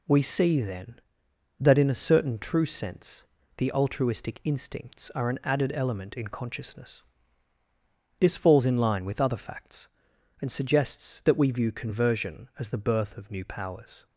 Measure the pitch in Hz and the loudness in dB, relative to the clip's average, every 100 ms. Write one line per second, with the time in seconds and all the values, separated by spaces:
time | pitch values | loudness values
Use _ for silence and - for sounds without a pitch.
0 | - 143 139 - 175 151 104 90 95 - | 4 4 4 4 4 2 -2 -6 -12 -18
1 | _ _ _ _ _ _ 139 139 139 127 | _ _ _ _ _ _ 6 8 6 2
2 | - 160 151 110 - 165 156 - 95 87 | 4 4 4 -6 -2 0 0 -2 -6 -8
3 | - - _ _ _ - 131 139 139 - | -14 -14 _ _ _ -4 -2 0 -2 0
4 | 127 110 - - 156 143 - - 120 - | -2 0 -6 -6 -4 -4 -4 -8 -12 -10
5 | - 147 120 127 - 139 135 - 131 104 | -8 -4 -4 -4 -4 -2 -2 -2 -4 -4
6 | 98 - 107 - 120 - - - - - | -8 -10 -10 -8 -10 -8 -10 -12 -16 -20
7 | _ _ _ _ _ _ _ _ _ _ | _ _ _ _ _ _ _ _ _ _
8 | _ _ 180 - 170 147 127 123 113 101 | _ _ 2 4 6 6 6 2 2 0
9 | 92 101 135 113 - - _ - - _ | -4 -2 -2 -2 -8 -16 _ -14 -14 _
10 | _ _ _ _ 135 - 135 147 135 - | _ _ _ _ -6 -4 2 2 2 -4
11 | - - - 135 139 123 113 - 113 104 | -6 0 2 4 2 2 -2 -2 -8 0
12 | 120 113 90 80 117 - 104 110 110 110 | 0 0 -4 -10 -20 -10 -6 -4 0 0
13 | 104 - 101 98 92 - 95 90 - - | -2 -8 -10 -10 -8 -8 -8 -10 -16 -20
14 | _ | _